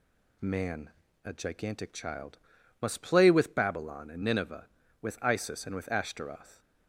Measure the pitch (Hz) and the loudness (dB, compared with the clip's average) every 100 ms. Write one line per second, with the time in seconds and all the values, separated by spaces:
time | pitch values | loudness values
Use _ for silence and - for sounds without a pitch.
0 | _ _ _ _ 98 95 92 78 76 _ | _ _ _ _ -2 0 -2 -6 -10 _
1 | _ _ 107 87 90 - 107 107 - - | _ _ -14 -6 -8 -4 -6 -6 -8 -8
2 | 90 71 71 - _ - _ _ 117 - | -8 -8 -10 -16 _ -20 _ _ -4 -4
3 | - 180 185 165 - - 101 85 78 71 | 4 8 10 8 4 0 0 -2 -8 -10
4 | 76 82 104 110 76 76 - _ _ _ | -10 -4 0 0 0 -8 -16 _ _ _
5 | 110 - 123 113 - 76 - 95 - 110 | -10 -2 0 0 -2 -8 -8 -8 -2 -2
6 | - - 71 73 - - _ _ | -2 -8 -10 -12 -18 -20 _ _